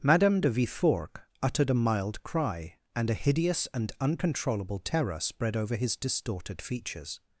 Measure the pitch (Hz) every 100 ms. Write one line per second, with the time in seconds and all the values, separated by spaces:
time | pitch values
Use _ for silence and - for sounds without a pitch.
0 | 139 165 202 196 156 117 123 - 175 95
1 | 80 - - _ 135 - 131 123 113 107
2 | 98 104 - 165 139 85 80 - _ 120
3 | 113 113 143 143 170 170 - 123 110 -
4 | 135 165 175 - - 107 95 98 - 160
5 | 117 78 - - 113 110 107 113 120 -
6 | 131 - - 92 - 92 - 123 - 80
7 | 71 - _ _